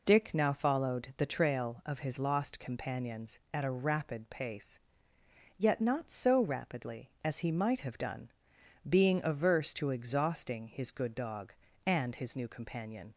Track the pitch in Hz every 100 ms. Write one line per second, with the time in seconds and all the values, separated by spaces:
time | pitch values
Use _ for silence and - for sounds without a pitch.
0 | - 214 214 156 147 143 147 135 135 123
1 | 123 - 143 - 156 135 120 117 - 139
2 | 135 123 139 143 139 - - 123 - 127
3 | 123 110 113 - _ 147 139 127 143 151
4 | - 117 113 - 127 107 - - _ _
5 | _ _ _ - - _ 214 - 220 277
6 | - - 254 262 185 127 120 123 120 113
7 | - _ 156 - 170 165 208 254 135 -
8 | 120 110 120 _ _ _ - _ 143 185
9 | 190 185 - 143 175 165 151 - 143 127
10 | 120 139 156 165 - 113 113 - 127 -
11 | 123 113 117 107 98 - _ _ - 175
12 | 123 - 123 131 120 - 117 123 110 107
13 | 92